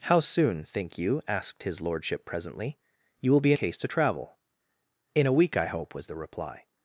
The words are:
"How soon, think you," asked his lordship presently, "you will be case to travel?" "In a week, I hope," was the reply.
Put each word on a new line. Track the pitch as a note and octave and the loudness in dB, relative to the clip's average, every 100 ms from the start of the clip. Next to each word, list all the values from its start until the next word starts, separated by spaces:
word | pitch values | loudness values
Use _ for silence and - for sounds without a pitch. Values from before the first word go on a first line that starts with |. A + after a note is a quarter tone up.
"How | - F3 | 4 4
soon, | - - C#3+ E2 | 4 2 2 0
think | D2+ G#2 F2 - | -6 -8 -6 -4
you," | F2+ D3 - | -2 -2 -2
asked | G2+ - - | -6 -6 -8
his | - D#2 | -8 -4
lordship | E2 E2 - D#2 | -4 -4 -4 -6
presently, | - F2 F2 C#2 A#2 - _ _ _ _ | -6 -8 -8 -8 -8 -8 _ _ _ _
"you | B2+ | 4
will | C#3+ | 4
be | C#3 | 6
case | C#3+ F2+ - | 2 0 -4
to | - | -4
travel?" | - C#3+ D2+ B1 _ _ _ _ _ _ _ _ | 0 0 0 -8 _ _ _ _ _ _ _ _
"In | D#3 C3+ | 2 4
a | |
week, | C3+ F3 - | 4 4 2
I | E2 | -2
hope," | E2+ D#2 | -4 -8
was | C#2+ - | -12 -10
the | |
reply. | D#2+ D#2 - D#2 - _ _ | -10 -10 -8 -10 -12 _ _